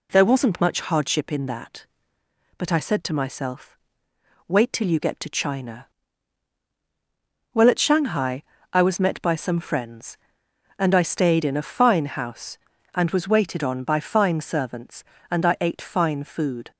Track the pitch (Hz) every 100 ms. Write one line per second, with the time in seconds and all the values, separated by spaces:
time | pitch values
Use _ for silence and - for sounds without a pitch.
0 | _ 190 196 254 247 175 175 - - 160
1 | - - - 147 135 117 - - - _
2 | _ _ _ _ _ _ 175 165 - 208
3 | - 151 131 - 131 127 - _ _ _
4 | _ _ _ _ - 185 240 - 196 165
5 | - - - - 151 139 120 113 - _
6 | _ _ _ _ _ _ _ _ _ _
7 | _ _ _ _ _ 226 226 - - 311
8 | 269 156 131 127 _ _ _ 180 180 185
9 | 185 - 175 160 - 170 - 143 117 117
10 | - - _ _ _ _ _ - 190 180
11 | 170 - 175 165 151 143 - - 247 185
12 | 139 - 120 - - - _ _ _ -
13 | 175 185 190 214 190 165 135 127 127 151
14 | - 214 196 165 - 160 127 120 120 -
15 | _ _ _ 175 175 175 175 - - -
16 | 165 143 143 - 147 123 117